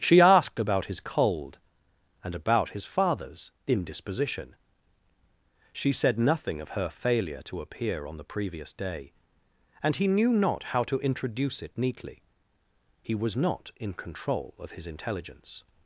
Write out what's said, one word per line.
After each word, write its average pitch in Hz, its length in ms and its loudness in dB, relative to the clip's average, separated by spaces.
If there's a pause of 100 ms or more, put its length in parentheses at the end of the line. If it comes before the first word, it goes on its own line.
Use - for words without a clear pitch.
She 175 180 8
asked 180 400 8
about 101 260 0
his 95 140 -6
cold 85 600 0 (640)
and 92 100 -4
about 92 380 2
his 104 140 -8
father's 147 640 -2 (160)
indisposition. 95 880 -4 (1160)
She - 200 0
said 123 260 2
nothing 117 420 0
of 78 100 -10
her 95 200 -2
failure 92 540 -2
to 87 180 -8
appear 80 460 -6
on 78 100 -10
the 76 80 -12
previous 85 480 -6
day, 85 400 -6 (680)
and 147 120 0
he 196 120 0
knew 202 220 4
not 202 340 2
how 123 200 0
to 131 160 -2
introduce 131 600 -2
it - 160 -10
neatly: 123 460 -4 (800)
he 113 120 -2
was 107 220 -2
not 147 400 -2
in 104 160 -6
control 82 640 -6
of - 140 -12
his 82 160 -12
intelligence. 85 800 -10 (200)